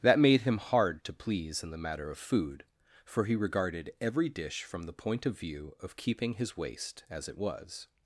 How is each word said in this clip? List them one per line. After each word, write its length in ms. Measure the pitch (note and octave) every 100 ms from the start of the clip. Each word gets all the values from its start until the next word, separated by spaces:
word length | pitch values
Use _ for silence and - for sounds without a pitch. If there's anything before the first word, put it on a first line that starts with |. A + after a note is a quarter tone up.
That 180 | B2 C3+
made 220 | C#3+ C3+
him 160 | A2 G#2+
hard 460 | - B2 F#2+ D#2+
to 80 | -
please 480 | - - G2+ D#2+ D#2
in 80 | E2
the 80 | E2
matter 320 | E2 D2+ D2+
of 80 | D#2
food, 480 | - A#2+ D2+ C#2 - _ _ -
for 200 | - -
he 100 | G#2
regarded 580 | A2+ G2+ G2+ F#2 E2+ D2+ -
every 280 | A#2 C3 E3
dish 340 | - D#2 -
from 200 | - F2
the 100 | E2
point 320 | - G#2+ A#2
of 120 | C#3 G#2
view 380 | E2+ D2 D2+ -
of 180 | - -
keeping 360 | - A#2 A#2+
his 240 | A2 A#2+ -
waist 460 | D2 - - - -
as 200 | D#2+ -
it 80 | E2
was. 500 | G2+ D2 - - - _